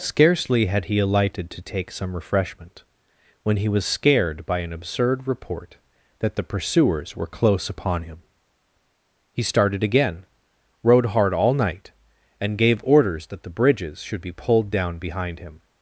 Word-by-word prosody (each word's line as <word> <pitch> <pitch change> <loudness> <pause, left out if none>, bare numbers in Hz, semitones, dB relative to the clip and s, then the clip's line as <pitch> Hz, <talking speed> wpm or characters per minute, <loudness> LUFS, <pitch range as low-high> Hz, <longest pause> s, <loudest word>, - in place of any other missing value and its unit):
Scarcely 150 -8 +4
had 100 -1 -1
he 105 - -1
alighted 100 -3 0
to - - -11
take 95 0 -6
some 90 -2 -7
refreshment 90 -1 -4 0.6
when 105 -1 +1
he 105 +2 -1
was 105 -2 0
scared 85 - +2
by 90 - 0
an 85 -1 -6
absurd 120 +11 -2
report 130 -2 -7 0.4
that - - -3
the - - -1
pursuers - - 0
were - - -5
close 100 -5 +1
upon 90 -3 -4
him. 80 0 -16 1.1
He - - -3
started 100 0 +2
again, 105 -6 +1 0.6
rode 120 +1 +6
hard 100 -3 +2
all 115 +9 +3
night, 100 - -2 0.5
and 105 +1 -3
gave 115 0 +4
orders 100 - +4
that - - -13
the - - -12
bridges 95 - +1
should - - -7
be 90 -1 -9
pulled 110 +3 +1
down 90 -5 -2
behind 90 -1 -6
him. 80 -2 -17
100 Hz, 160 wpm, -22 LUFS, 90-115 Hz, 1.1 s, rode